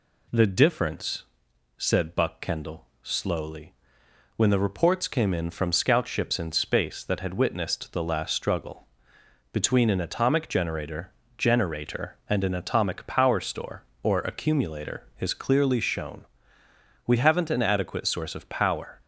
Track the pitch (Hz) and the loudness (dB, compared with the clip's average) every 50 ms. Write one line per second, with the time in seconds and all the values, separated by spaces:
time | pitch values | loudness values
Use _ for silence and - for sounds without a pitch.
0 | _ _ _ _ _ _ - 113 113 101 92 98 135 175 - - 92 78 78 80 | _ _ _ _ _ _ 4 4 4 4 6 4 4 4 4 0 -4 -4 -4 -6
1 | - - - - - _ _ _ _ _ _ _ _ _ _ _ - - - 95 | -8 -8 -8 -8 -12 _ _ _ _ _ _ _ _ _ _ _ -2 2 2 2
2 | 82 80 - - 85 82 - _ - - 85 78 73 80 80 80 - _ _ _ | 2 0 0 0 0 0 -2 _ -4 -4 -4 -4 -4 -8 -10 -12 -16 _ _ _
3 | _ - - - - 98 87 80 78 78 80 78 76 - _ _ _ _ _ _ | _ -8 -8 -4 -2 -2 -2 -2 -2 -6 -8 -10 -14 -16 _ _ _ _ _ _
4 | _ _ _ _ _ _ _ - 113 104 101 95 101 98 - - - 170 185 180 | _ _ _ _ _ _ _ 2 4 4 4 4 2 0 2 2 4 4 4 2
5 | - - - 131 110 98 92 82 82 85 - - 95 87 85 - - - 120 123 | -4 -4 0 0 0 2 0 0 -2 -4 -2 -2 -2 -2 -2 -2 0 2 2 2
6 | 120 - - - 87 - - - 85 82 - - - - - 113 85 78 - - | 0 -2 -4 -4 -4 -2 -4 -6 -4 -4 -4 -6 -2 2 2 2 2 0 -6 -12
7 | - - 92 87 95 90 92 104 131 - - 90 82 78 - - - - - 90 | -4 -4 -4 -4 -2 -6 0 0 0 0 0 -4 -4 -4 -6 -8 -8 -6 -4 -2
8 | 82 85 80 78 78 - - - - 104 92 85 - - - - - _ _ _ | -2 0 -2 -2 -2 -4 -6 -4 0 0 -2 0 -2 -10 -14 -14 -20 _ _ _
9 | _ _ _ - - _ _ _ _ _ - 107 - - 127 127 120 110 101 92 | _ _ _ -20 -20 _ _ _ _ _ -2 -2 0 2 4 4 4 4 2 2
10 | 87 80 - - 120 127 147 160 151 - - 95 85 85 80 78 76 73 78 80 | 0 -4 -2 0 2 2 2 0 -2 0 -2 0 0 0 -2 -4 -6 -6 -6 -8
11 | 90 - _ _ _ _ _ - - 117 117 123 104 85 78 76 76 - - - | -8 -10 _ _ _ _ _ 0 2 4 4 4 2 0 -2 -6 -8 -8 -8 -8
12 | 87 - - _ _ - 107 101 95 95 92 90 90 - - 113 104 98 101 - | -8 -10 -12 _ _ -2 0 0 2 0 0 -2 -4 0 2 2 2 2 -2 -6
13 | - - - - 131 131 117 92 - - - - - - - - _ _ _ _ | -10 -2 0 2 4 4 2 0 -2 -6 -8 -8 -8 -8 -10 -14 _ _ _ _
14 | - 113 98 92 - - - - - 151 156 147 104 80 78 76 76 - - - | 0 0 2 2 0 -2 -8 -2 -2 0 2 2 0 0 -4 -6 -6 -8 -8 -10
15 | - - _ - 95 90 - _ - - 135 139 143 135 131 117 - - - - | -12 -18 _ -6 -4 -4 -4 _ 0 2 4 4 4 2 2 0 0 -2 -2 -4
16 | 78 71 - - - _ _ _ _ _ _ _ _ _ _ _ _ _ _ _ | -6 -8 -10 -14 -18 _ _ _ _ _ _ _ _ _ _ _ _ _ _ _
17 | _ - 120 117 135 151 160 175 170 - 143 123 117 92 104 98 92 - - 92 | _ 2 2 6 6 4 4 4 0 0 0 0 2 2 2 0 0 -2 -4 -4
18 | - - - 87 80 78 - 80 - _ - - 107 95 87 78 76 - - - | -4 -4 -4 -4 -6 -6 -8 -10 -10 _ -2 0 2 2 2 -2 -4 -12 -16 -20
19 | _ | _